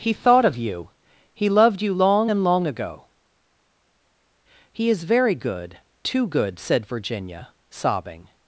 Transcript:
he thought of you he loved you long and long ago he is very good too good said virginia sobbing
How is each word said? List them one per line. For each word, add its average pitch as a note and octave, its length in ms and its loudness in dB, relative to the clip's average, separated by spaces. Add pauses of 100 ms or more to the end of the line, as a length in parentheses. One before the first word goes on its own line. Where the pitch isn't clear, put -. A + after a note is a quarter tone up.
he A3+ 120 -2
thought B3 320 4
of C#3+ 120 0
you G2 320 -6 (420)
he - 160 -2
loved G#3 360 4
you G3+ 100 -2
long G3+ 380 2
and G3+ 160 0
long F3+ 240 2
ago G#2 380 -8 (1700)
he A3+ 160 -2
is G3 140 0
very A3+ 320 2
good F2+ 460 -6 (240)
too B3+ 240 -2
good G#2+ 320 -2
said B2 260 0
virginia G2+ 640 -8 (200)
sobbing F2+ 600 -6 (200)